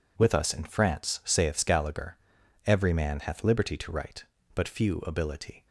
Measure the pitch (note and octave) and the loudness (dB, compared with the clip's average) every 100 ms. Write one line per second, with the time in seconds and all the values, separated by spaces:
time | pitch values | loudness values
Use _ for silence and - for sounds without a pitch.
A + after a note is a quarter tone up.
0 | _ - - D#2 D2 - D#2 - G#2 - | _ 2 4 4 0 -6 -6 2 2 2
1 | - - - - D#2+ - - E2 D2+ - | -6 -8 -2 2 2 0 2 2 0 -6
2 | E2+ - _ _ _ _ - G#2 F#2+ E2 | -10 -14 _ _ _ _ 2 4 4 2
3 | D2 D2 - - G#2 A2+ - - - D#2 | 0 -4 -6 -2 2 2 0 -4 -6 -6
4 | - - - _ _ - E2+ - A2 E2 | -6 -14 -20 _ _ -4 -4 0 0 0
5 | - D#2+ D#2 C#2+ - - _ | -4 -2 -4 -4 -12 -16 _